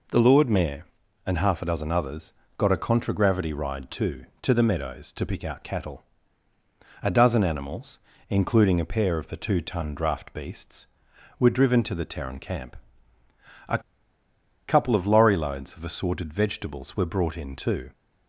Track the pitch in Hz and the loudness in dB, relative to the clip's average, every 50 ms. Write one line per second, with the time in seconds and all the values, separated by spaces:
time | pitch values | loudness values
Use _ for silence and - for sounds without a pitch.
0 | _ - - 123 113 123 135 143 151 123 107 95 87 76 71 76 85 _ _ _ | _ 0 2 4 6 6 6 6 4 4 4 2 2 0 -2 -8 -12 _ _ _
1 | _ _ _ _ _ 95 92 80 95 101 90 - - 85 85 78 78 78 85 87 | _ _ _ _ _ -4 -2 2 2 0 0 0 -2 -4 -2 -2 -2 -2 -2 -2
2 | 78 67 73 80 - - _ _ _ _ _ - 113 95 95 87 - - 117 120 | -2 -2 -10 -10 -12 -16 _ _ _ _ _ -2 0 0 0 0 0 0 0 0
3 | 117 - 87 92 104 98 90 90 80 80 76 71 73 69 69 69 67 - - - | 0 -2 0 2 2 2 2 2 -2 -4 -4 -4 -4 -4 -6 -6 -8 -10 -4 -2
4 | 113 90 69 65 - - _ _ - - 120 117 117 113 98 73 67 65 64 62 | -2 -2 -2 -6 -14 -20 _ _ 0 0 2 4 4 2 2 0 -2 -6 -10 -12
5 | - - - - 90 - 98 90 - 80 73 - - - 98 87 - 78 69 - | -14 -14 -6 -6 -4 -4 -4 -6 -6 -8 -8 -10 -8 -8 -6 -6 -6 -8 -12 -14
6 | _ _ _ _ _ _ _ _ _ _ _ _ _ _ _ _ - - - - | _ _ _ _ _ _ _ _ _ _ _ _ _ _ _ _ -20 -20 -20 -6
7 | - 104 90 117 120 123 113 117 98 85 78 71 69 69 78 107 139 - - _ | -4 0 4 6 6 6 6 4 2 2 0 -2 -4 -6 -8 -8 -10 -12 -16 _
8 | _ _ _ _ _ _ 104 98 92 - - 113 107 98 90 85 82 - - 110 | _ _ _ _ _ _ 0 0 0 4 4 4 6 6 4 2 0 0 -2 0
9 | 107 92 85 80 76 - - - - - 101 87 78 - - 87 78 76 73 - | 0 0 0 -2 -4 -6 -10 -8 -2 -2 -2 -2 -2 -4 -6 -6 -4 -4 -4 -2
10 | 82 78 73 - - - _ 76 71 76 104 - - _ - - - _ _ _ | -2 -2 -2 -4 -8 -12 _ -10 -8 -8 -10 -10 -12 _ -12 -14 -14 _ _ _
11 | _ _ _ - - - _ _ 123 123 104 123 135 123 123 120 110 - 98 82 | _ _ _ -20 -20 -20 _ _ 4 4 4 4 2 4 4 2 2 0 -4 -4
12 | 82 - - 82 69 65 67 69 - - 95 76 64 62 - - - _ _ _ | -4 -6 -6 -8 -6 -8 -8 -10 -8 -6 -6 -6 -8 -12 -16 -20 -20 _ _ _
13 | _ _ _ _ _ _ _ _ _ - - - - - - - - _ _ _ | _ _ _ _ _ _ _ _ _ -20 -20 -20 -8 -6 -6 -6 -6 _ _ _
14 | _ _ _ _ _ _ _ _ _ _ _ _ _ - - 151 147 131 117 98 | _ _ _ _ _ _ _ _ _ _ _ _ _ 2 2 2 4 4 0 2
15 | 87 101 107 110 113 110 101 85 76 71 69 69 67 - - - 82 82 - - | 2 4 6 6 8 6 6 4 0 -2 -4 -6 -8 -12 -12 -10 -6 -6 -4 -2
16 | - 90 90 80 85 78 76 98 104 104 - - - 76 69 69 65 - - - | -2 -2 -2 -2 -6 -6 0 0 0 0 -2 -6 -8 -8 -8 -10 -10 -8 -4 -4
17 | 92 82 98 98 87 80 76 85 76 67 67 - - 120 104 71 64 - _ _ | -4 -2 0 -2 -2 -2 -2 -6 -10 -10 -10 -6 -4 -4 -4 -4 -6 -12 _ _
18 | _ _ _ _ _ | _ _ _ _ _